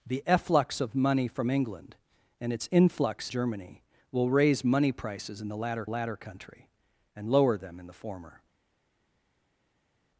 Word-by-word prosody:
The 130 +2 -5
efflux 170 -6 +2
of 130 -2 -4
money 135 -1 +2
from 120 +1 -3
England, 125 -9 -3 0.4
and 120 0 -4
its 115 -1 -5
influx 175 - +3
Germany, 115 -7 -5 0.3
will 125 -1 0
raise 140 0 +4
money 135 +3 +3
prices 105 -3 -9
in 105 - -7
the 105 - -8
latter 115 0 -5
latter 115 -1 -4
country, - - -18 0.5
and 105 +1 -9
lower 135 -4 +5
them 90 -2 -14
in 90 - -16
the 90 - -17
former. 90 -4 -13
120 Hz, 145 wpm, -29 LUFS, 105-135 Hz, 0.5 s, lower